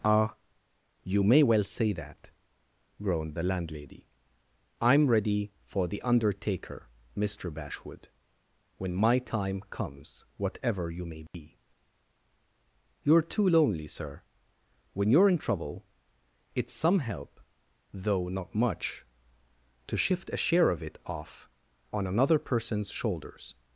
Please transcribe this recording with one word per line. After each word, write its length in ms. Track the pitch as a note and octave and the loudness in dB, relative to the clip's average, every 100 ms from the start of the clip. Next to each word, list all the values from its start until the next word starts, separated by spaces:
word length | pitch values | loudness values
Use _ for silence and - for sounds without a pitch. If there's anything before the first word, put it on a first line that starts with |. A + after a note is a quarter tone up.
"Ah, 320 | G#2+ G#2+ A2 - _ _ _ _ _ _ | 4 2 2 -4 _ _ _ _ _ _
you 200 | F#2 G2 | -2 2
may 200 | G2+ C#3+ | 6 6
well 200 | C3 G#2+ | 6 4
say 300 | G2+ - A2 | 2 0 -2
that!" 380 | F2 D2 - - _ _ _ _ _ _ _ | -2 -8 -14 -20 _ _ _ _ _ _ _
groaned 360 | G#2 E2+ D#2+ | -2 -2 -2
the 80 | D#2 | -2
landlady. 640 | F2+ F#2 E2+ D#2 D2 - _ _ _ _ _ _ _ _ | -2 -2 -4 -8 -10 -18 _ _ _ _ _ _ _ _
"I'm 260 | A#2+ C#3+ C#3+ | 4 4 6
ready 460 | A2 G#2 G#2 G#2 _ | 4 2 0 -2 _
for 240 | _ G2 F2+ | _ -2 -2
the 140 | G2 | -2
undertaker, 880 | A#2+ A#2+ G#2+ - - F#2 - C#2 - _ _ | 2 2 2 0 -4 -4 -6 -14 -14 _ _
Mister 360 | - G#2 - F2 | -4 -2 -2 -8
Bashwood, 560 | D#2 D2 - D2+ D#2 - _ _ _ _ _ _ _ | -6 -8 -10 -12 -14 -18 _ _ _ _ _ _ _
when 180 | F#2+ | -4
my 240 | F2+ A2 B2+ | 2 2 2
time 420 | - A2 G2 F#2+ | 0 -2 -2 -4
comes, 640 | - - F2+ C#2 - - _ - | -8 -6 -6 -6 -16 -18 _ -4
whatever 520 | G2+ - B2 G2 E2+ | -4 -2 -4 -2 -4
you 160 | E2+ | -4
may 160 | E2+ D#2+ | -6 -8
be. 380 | D#2 E2+ D2+ _ _ _ _ _ _ _ _ _ _ _ _ _ _ _ | -10 -12 -14 _ _ _ _ _ _ _ _ _ _ _ _ _ _ _
You're 180 | C#3+ E3 | 4 4
too 260 | D#3+ - G3 | 4 0 4
lonely, 380 | E3 C#3+ E2 | 4 4 0
sir. 380 | D#2 - D2 D2 _ _ _ _ _ _ _ | -6 -8 -8 -10 _ _ _ _ _ _ _
When 180 | G2 G2+ | 0 4
you're 180 | C#3 G3 | 6 4
in 80 | F3+ | 2
trouble, 480 | - F#2 D2 F2+ _ _ _ _ _ _ _ | 0 -2 -4 -8 _ _ _ _ _ _ _
it's 180 | - - | -6 -4
some 260 | - E3 G3 | 0 2 2
help 400 | A#2 E2 C#2+ _ _ _ _ _ _ | 0 -6 -8 _ _ _ _ _ _
though 340 | G2 G2 F#2+ F2+ | -6 0 0 0
not 280 | F#2+ F2+ | -4 -4
much 500 | G#2 A#2+ F2+ - - _ _ _ _ _ _ _ _ | 0 0 0 -8 -10 _ _ _ _ _ _ _ _
to 120 | - G#2 | -6 -4
shift 340 | - F3+ - | -2 -2 -4
a 60 | A#2+ | -4
share 340 | - E3+ C#3 | 0 2 2
of 100 | E2 | 0
it 160 | D#2 - | -6 -10
off 420 | - D#2+ D2+ - - _ _ _ _ | -10 -8 -10 -18 -20 _ _ _ _
on 140 | G#2+ F#2+ | -4 0
another 320 | G2+ C#3 D#3 | 0 2 2
person's 500 | - A#2 - G#2+ G#2 | 0 -2 -2 -4 -4
shoulders. 640 | - A#2 E2+ D2 - - - _ | -4 -4 -4 -8 -14 -16 -16 _